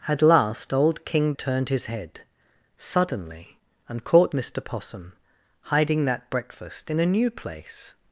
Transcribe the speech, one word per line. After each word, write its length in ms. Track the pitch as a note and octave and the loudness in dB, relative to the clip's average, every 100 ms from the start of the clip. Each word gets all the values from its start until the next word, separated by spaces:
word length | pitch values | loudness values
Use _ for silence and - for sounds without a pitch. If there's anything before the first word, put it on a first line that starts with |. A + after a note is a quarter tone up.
| - | -2
At 160 | D3 | 4
last 500 | D#3 E3 G#2+ A#2 - | 6 6 4 -4 -2
Old 320 | C3+ D3+ D#3+ | 2 2 0
King 280 | - D#3 D3+ | -2 0 0
Turned 380 | C#3+ - C3 B2+ | -2 -2 -2 -2
his 160 | C3+ - | -4 -4
head 360 | A2+ E2+ - - _ _ _ _ _ | -8 -8 -16 -20 _ _ _ _ _
suddenly 800 | - F3+ F3+ A#2 E2 D#2+ E2 _ _ _ - | -2 0 0 -4 -8 -14 -18 _ _ _ -10
and 160 | A#2+ | -10
caught 300 | - E3+ F3+ | 6 6 6
Mister 260 | C#3 - - | 0 -4 -8
Possum 540 | - G#2+ - G2+ F2+ - _ _ _ _ | -6 -10 -8 -12 -14 -20 _ _ _ _
hiding 440 | - D3 D#3 D#3 | -2 0 2 2
that 240 | C#3 B2 _ | 0 -2 _
breakfast 640 | B2+ - - E2+ - - | -6 -6 -16 -14 -14 -4
in 100 | D#3 | 0
a 60 | |
new 240 | F3 G3 A#3+ | 2 2 0
place. 640 | A#3+ G2+ D#2+ - - - _ _ | -4 -12 -12 -16 -18 -20 _ _